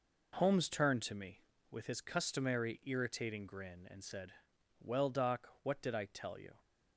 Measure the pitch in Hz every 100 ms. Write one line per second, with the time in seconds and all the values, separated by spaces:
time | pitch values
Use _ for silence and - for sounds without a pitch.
0 | _ _ _ - 185 190 - - 147 127
1 | - 101 95 - _ _ _ 117 - 120
2 | - 175 - - 131 123 113 - 139 127
3 | 123 - 117 107 98 98 95 87 90 98
4 | - 98 92 - _ _ _ _ - 123
5 | 139 131 123 123 - - 143 139 131 113
6 | 101 - 95 98 95 - _ _ _